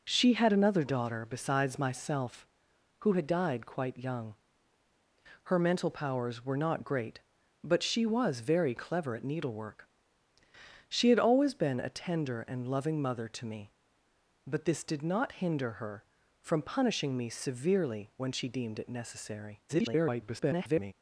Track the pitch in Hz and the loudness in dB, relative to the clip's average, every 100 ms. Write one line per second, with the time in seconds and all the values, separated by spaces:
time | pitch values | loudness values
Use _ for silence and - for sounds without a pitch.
0 | - - 247 220 226 202 202 190 135 135 | 0 4 6 6 6 8 6 4 2 0
1 | 117 113 117 127 - 135 135 127 135 127 | 0 -4 -6 -6 0 2 2 0 -2 -2
2 | - 143 123 - - _ _ _ _ _ | -2 -2 -2 -8 -20 _ _ _ _ _
3 | 214 185 147 170 180 120 - - 131 - | 2 2 2 0 2 -2 -4 -4 -4 -4
4 | 127 123 110 - _ _ _ _ _ _ | -6 -6 -8 -14 _ _ _ _ _ _
5 | _ _ - - - 180 170 180 170 - | _ _ -20 -20 0 4 4 2 0 -2
6 | 143 131 120 120 123 135 160 156 117 135 | -4 -2 -4 -6 -4 -2 0 -2 -2 -2
7 | 113 - _ _ _ _ 151 165 - 233 | -4 -10 _ _ _ _ 0 2 2 0
8 | 226 226 240 123 113 170 151 113 - 170 | 2 2 0 0 2 2 2 -2 -4 -4
9 | 147 113 120 156 147 107 107 - - _ | -2 -4 -4 -4 -4 -6 -10 -14 -20 _
10 | _ _ _ _ _ - - - _ - | _ _ _ _ _ -20 -20 -20 _ 4
11 | 240 220 220 254 285 - 147 123 - - | 6 8 6 6 4 2 0 0 -4 -8
12 | - 165 139 117 - 127 123 135 151 156 | -4 -2 -2 -4 -6 -6 -2 -2 -2 -2
13 | 131 117 113 - 117 110 104 _ _ _ | -2 -4 -6 -8 -8 -10 -12 _ _ _
14 | _ _ _ _ - 151 175 156 - 151 | _ _ _ _ -6 -2 0 -2 -4 -4
15 | 160 196 269 - 180 151 123 107 107 104 | -2 0 -2 -2 -2 0 -2 -6 -10 -10
16 | _ _ _ _ - 160 151 - 254 - | _ _ _ _ -2 -2 0 0 0 0
17 | 147 127 117 - - 123 151 196 151 107 | -2 -2 -4 -6 -6 -2 0 2 0 -4
18 | 98 - 131 - 131 131 117 107 - 120 | -10 -6 -6 -4 -6 -4 -4 -6 -8 -8
19 | 113 - - 107 107 104 _ 160 - 156 | -8 -12 -10 -10 -10 -16 _ -2 2 2
20 | 160 120 - 117 147 170 - 160 196 - | 2 -2 -6 -2 0 0 0 -2 -2 -12